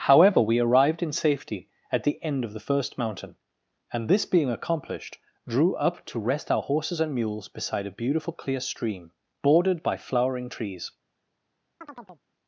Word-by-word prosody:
However, 175 +6 +8
we 115 +1 +3
arrived 130 +8 +4
in 160 - -2
safety 145 -1 -1 0.2
at - - 0
the 145 - +1
end 140 -5 -1
of 110 -3 -6
the 110 -1 -11
first 140 -2 -1
mountain, 110 -5 -4 0.6
and 115 -2 -3
this 205 - +4
being 165 -7 +3
accomplished, 155 +6 -4 0.3
drew 140 +10 +3
up 175 0 -1
to 115 - -5
rest 130 +8 -1
our - - +2
horses 155 +4 -1
and 160 -2 0
mules 110 -5 -3
beside 100 - -4
a 100 +1 -10
beautiful 155 +7 -1
clear 135 -5 -4
stream, 100 -9 -4 0.3
bordered 170 +4 +4
by - - 0
flowering 125 0 -1
trees. 100 -7 -6
135 Hz, 160 wpm, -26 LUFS, 115-155 Hz, 0.6 s, However